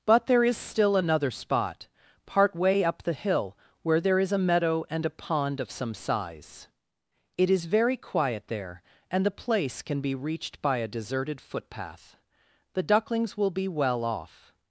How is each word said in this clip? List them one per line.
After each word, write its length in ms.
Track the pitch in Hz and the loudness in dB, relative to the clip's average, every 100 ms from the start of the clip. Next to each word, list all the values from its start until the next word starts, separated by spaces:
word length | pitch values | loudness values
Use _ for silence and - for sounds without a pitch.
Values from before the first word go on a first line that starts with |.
But 220 | - 233 240 | 6 4 6
there 160 | 247 | 4
is 140 | 240 240 | 4 0
still 400 | - - 208 196 | -4 2 4 4
another 340 | 170 156 139 | 2 2 0
spot, 560 | - - 127 104 85 - _ _ _ | -4 -2 0 0 -6 -20 _ _ _
part 300 | - 202 202 | -4 2 2
way 280 | 170 185 196 | 2 2 2
up 200 | 170 - | 0 -2
the 100 | - | -6
hill, 440 | 147 208 156 98 - _ _ | -4 0 -2 -2 -12 _ _
where 180 | 160 160 | 0 2
there 180 | 185 190 | 4 2
is 120 | 190 | 2
a 60 | 196 | 2
meadow 480 | 180 175 165 160 - | 2 4 2 0 -2
and 160 | 160 | -2
a 40 | 156 | -4
pond 500 | - - 156 143 139 | -6 -2 0 0 -2
of 120 | 120 | -6
some 220 | - 120 | -6 -6
size. 760 | 107 - 113 90 80 - - - _ _ _ _ _ _ - | -6 -2 -2 -2 -10 -18 -20 -20 _ _ _ _ _ _ 0
It 120 | 180 | 2
is 160 | 190 | 2
very 320 | 165 214 233 254 | 2 2 2 -2
quiet 500 | - 175 139 110 _ | -2 0 0 -2 _
there, 360 | 110 92 90 _ _ _ | -6 -6 -12 _ _ _
and 160 | 190 | 0
the 60 | 196 | 0
place 500 | - - 220 139 - | -2 -2 0 0 -6
can 200 | - 143 | -6 -4
be 140 | 139 | -2
reached 460 | 135 147 160 - - | -4 -4 -6 -8 -4
by 160 | 143 127 | -2 -2
a 100 | 110 | -2
deserted 540 | 113 104 131 135 143 | -6 -4 -4 -4 -8
footpath. 760 | - 135 _ - 87 80 - _ _ _ _ _ _ | -8 -10 _ -12 -12 -14 -20 _ _ _ _ _ _
The 100 | - | -8
ducklings 520 | 160 208 - 226 226 | 2 2 2 -4 -2
will 160 | - 196 | -2 -2
be 160 | 175 190 | 0 -4
well 360 | 156 135 123 | 0 0 0
off. 500 | 117 101 80 - _ _ _ | -2 -4 -8 -20 _ _ _